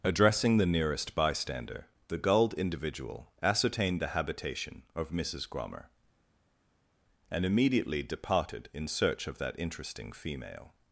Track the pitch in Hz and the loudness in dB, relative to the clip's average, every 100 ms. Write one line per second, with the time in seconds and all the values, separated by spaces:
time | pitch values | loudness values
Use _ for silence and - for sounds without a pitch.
0 | 98 87 107 - 120 110 90 85 78 76 | 2 6 6 6 4 6 4 4 2 -2
1 | - - 78 76 - 65 58 - - _ | -4 0 0 0 -4 -6 -8 -12 -14 _
2 | - 85 95 107 117 92 95 80 76 71 | -8 -2 4 6 4 2 -2 -2 -6 -6
3 | 62 - - _ 87 104 120 117 95 87 | -10 -10 -16 _ 0 2 0 0 0 0
4 | 80 85 78 78 73 - - - - 82 | -2 -2 -2 -4 -6 -8 -10 -12 -10 -8
5 | 80 85 78 71 - 69 50 50 - _ | -4 -4 -4 -6 -8 -8 -8 -10 -16 _
6 | _ _ _ _ _ _ _ _ _ _ | _ _ _ _ _ _ _ _ _ _
7 | _ _ _ 85 92 107 135 127 - 73 | _ _ _ 0 2 4 4 4 0 -4
8 | 64 80 - 92 73 57 - 76 76 - | -4 -8 0 0 0 -10 -10 -8 -6 0
9 | 92 - - 69 65 - 82 - - - | 0 0 -6 -6 -6 -4 -6 -6 -12 -10
10 | 55 - 82 69 50 50 - _ _ | -12 -8 -8 -6 -8 -14 -16 _ _